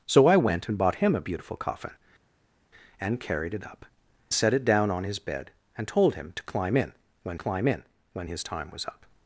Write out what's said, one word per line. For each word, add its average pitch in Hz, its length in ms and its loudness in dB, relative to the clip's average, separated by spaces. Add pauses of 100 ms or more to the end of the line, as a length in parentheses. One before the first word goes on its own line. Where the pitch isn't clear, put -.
So 139 220 8
I 185 100 8
went 104 300 2
and 107 100 -2
bought 92 180 2
him 202 200 2
a 87 60 -2
beautiful - 360 -8
coffin, - 340 -6 (1080)
and 110 220 -4
carried 85 340 -4
it 82 100 -8
up - 200 -18 (480)
set 113 200 2
it 131 120 0
down 107 260 4
on 92 140 -2
his 101 140 -6
bed 69 320 -8 (260)
and 113 100 -6
told 196 280 2
him 78 200 -12
to - 80 -12
climb 98 340 -2
in - 160 0 (300)
when 87 160 -8
climb 98 340 -4
in 107 160 -2 (300)
when 87 160 -8
his 82 160 -8
time 80 280 -8
was - 140 -12
up. - 200 -14 (220)